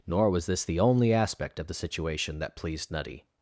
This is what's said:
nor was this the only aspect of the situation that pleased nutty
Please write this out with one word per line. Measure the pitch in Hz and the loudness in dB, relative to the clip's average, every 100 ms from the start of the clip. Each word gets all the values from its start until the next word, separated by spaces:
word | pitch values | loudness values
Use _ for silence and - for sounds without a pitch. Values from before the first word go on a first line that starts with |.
nor | - 87 110 | 0 2 4
was | 90 | 2
this | 82 92 | 0 -2
the | - 85 | 0 2
only | 113 127 117 | 4 6 4
aspect | 113 107 - 71 - | 4 2 -2 -8 -8
of | 82 | -8
the | |
situation | 87 - - 80 76 - 78 | -6 -6 -4 -4 -4 -4 -4
that | 78 - | -8 -6
pleased | 85 78 - | -6 -6 -6
nutty | 78 69 62 _ _ | -6 -8 -12 _ _